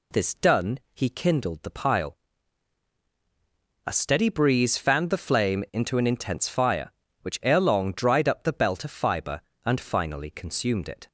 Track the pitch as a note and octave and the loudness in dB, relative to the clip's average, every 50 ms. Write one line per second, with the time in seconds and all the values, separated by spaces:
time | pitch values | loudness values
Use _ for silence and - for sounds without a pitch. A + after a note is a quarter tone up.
0 | _ _ - A2 F#2 - - _ - F3+ D3 G#2 F2 G2 B2 - _ _ _ - | _ _ -2 0 0 0 -6 _ 4 4 4 4 2 -2 -4 -6 _ _ _ -2
1 | C3+ A#2+ _ - - F3 E3 C#3+ - F2 E2 D#2 - - _ - - C#3 A#2+ F#2+ | -2 -2 _ 0 0 2 2 2 0 -2 -6 -6 -10 -12 _ -4 0 0 0 0
2 | D#2 C#2+ - _ _ _ _ _ _ _ _ _ _ _ _ _ _ _ _ _ | 0 -4 -8 _ _ _ _ _ _ _ _ _ _ _ _ _ _ _ _ _
3 | _ _ _ _ _ _ _ _ _ _ _ _ _ _ _ _ _ - - - | _ _ _ _ _ _ _ _ _ _ _ _ _ _ _ _ _ -6 -4 -4
4 | - - C#3 D#3 A3+ A3+ - - D3+ C#3+ C3 B2 B2 A#2 - - - C#3+ C3+ D3+ | 0 0 2 2 2 0 2 2 4 4 4 4 2 2 0 0 2 2 2 2
5 | F3 E3+ F#3+ F3 - - C#3 A#2 G#2 G2 F#2+ G2 - _ - A2 A#2+ - B2+ B2 | 2 -2 -2 -4 0 0 2 2 2 2 0 -2 -4 _ -4 -4 -2 0 0 0
6 | B2 A#2+ B2 A#2+ - - F2 D#2+ - - - - B2+ B2 G2+ D#2 C2 - _ _ | 2 0 0 -2 -4 -6 -4 -4 -4 -4 -2 0 0 0 0 -2 -4 -8 _ _
7 | _ _ _ _ _ F#2 - - - B2 D3 F#3 F#3+ D#3+ A2 G2 F#2+ F#2+ F#2 - | _ _ _ _ _ -10 -10 -4 0 2 2 4 4 2 2 2 0 -2 -4 0
8 | - B2 B2 D3 D3+ D3 - - _ E3 C#3+ _ A2+ G2+ F#2 - - D3 - - | 0 2 2 4 2 0 -2 0 _ -4 0 _ 0 0 0 -4 -8 -12 -6 -2
9 | - A2+ F#2 E2 - D2+ D2 D2 _ _ _ _ _ A2+ B2 B2 - - - F#2+ | 0 0 0 -2 -4 -6 -8 -8 _ _ _ _ _ -2 -2 -2 -2 -2 -2 -2
10 | E2+ D#2 D2+ C#2+ D2 D2+ _ - - E2+ - - - A#2+ A#2+ G2 D2+ D2+ - _ | -2 -2 -6 -8 -8 -10 _ -10 -10 -8 -8 -4 -2 -2 -2 -2 -4 -6 -10 _
11 | - _ | -16 _